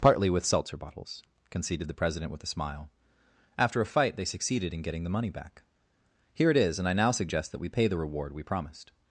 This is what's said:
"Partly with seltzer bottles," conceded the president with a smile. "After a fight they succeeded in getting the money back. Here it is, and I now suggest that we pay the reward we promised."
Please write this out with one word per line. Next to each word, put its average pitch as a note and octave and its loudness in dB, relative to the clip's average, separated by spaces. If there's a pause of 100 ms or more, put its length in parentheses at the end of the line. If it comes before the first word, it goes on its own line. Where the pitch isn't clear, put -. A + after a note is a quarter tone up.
"Partly G2 6
with F2+ 2
seltzer D#2 0
bottles," - -14 (300)
conceded E2+ -4
the D#2 -8
president D#2+ -2
with D#2 -12
a - -8
smile. D2 -6 (640)
"After A#2+ 2
a G#2+ 2
fight C3+ 2
they F#2+ -4
succeeded F#2+ -2
in E2 -6
getting E2 -4
the F2 -2
money A2 -2
back. - -12 (720)
Here E3 4
it D3 6
is, F2 4
and F#2 0
I F2+ 2
now G#2+ 4
suggest E2 -2
that - -10
we F2 -6
pay A#2 2
the F#2+ 2
reward D2 -4
we D2+ -10
promised." D2+ -6 (180)